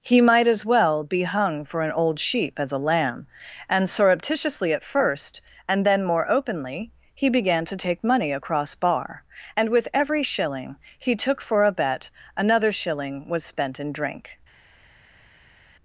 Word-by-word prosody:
He 245 0 +5
might 235 0 +6
as 220 -3 +3
well 190 -11 +3
be 180 +5 -2
hung 180 -5 -1
for 160 +3 -4
an 155 - -2
old 160 -1 -1
sheep 240 +1 +1
as 145 -2 -4
a 135 - -3
lamb, 145 -3 -1 0.4
and 190 0 +2
surreptitiously 205 - +3
at - - -3
first, 270 - -1 0.3
and 195 +2 +1
then 195 -1 +3
more 170 -3 0
openly, 215 - -3 0.2
he 275 - 0
began 185 -10 +1
to 195 - -3
take 180 0 -3
money 240 - +1
across 145 +2 -2
bar, 175 -2 -2 0.3
and 220 +1 +1
with 235 0 +2
every 290 +2 +1
shilling 135 - -3 0.2
he 245 -2 -1
took 270 +6 0
for 210 -2 +1
a 205 - +4
bet 135 -8 -3 0.3
another 220 +2 +3
shilling 145 -7 -3
was 170 -2 0
spent 135 -1 -2
in 145 +1 -6
drink. 145 -1 -7
185 Hz, 165 wpm, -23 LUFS, 150-230 Hz, 0.4 s, might